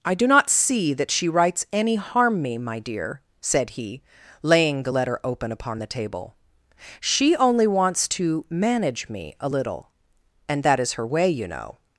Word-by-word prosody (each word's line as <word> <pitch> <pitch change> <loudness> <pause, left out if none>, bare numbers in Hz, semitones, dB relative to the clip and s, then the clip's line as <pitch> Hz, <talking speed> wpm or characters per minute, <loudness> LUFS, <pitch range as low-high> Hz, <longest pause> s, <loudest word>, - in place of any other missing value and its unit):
"I 180 +2 0
do 235 - +2
not 275 +2 +6
see 200 - +4
that 145 +1 -3
she 175 - +2
writes 175 +1 +2
any 215 +2 +1
harm 225 -1 +1
me, 125 -5 -5
my 115 -1 -7
dear," 110 -1 -8 0.2
said 115 -3 0
he, 115 +2 -11 0.4
laying 155 -4 +3
the 130 - -4
letter 125 -1 -1
open 125 -2 -5
upon 115 0 -8
the 110 - -9
table. 105 -7 -9 0.7
"She 300 +5 +4
only 245 -6 +4
wants 190 -3 +2
to 165 -4 -2
manage 195 - -2
me 105 -3 -12
a 140 - -4
little: 135 -3 -5 0.6
and 145 -1 -2
that 140 -3 +4
is 125 -1 -1
her 115 -1 -6
way, 165 +8 +1
you 125 - -3
know." 75 -7 -12
145 Hz, 180 wpm, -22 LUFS, 120-190 Hz, 0.7 s, not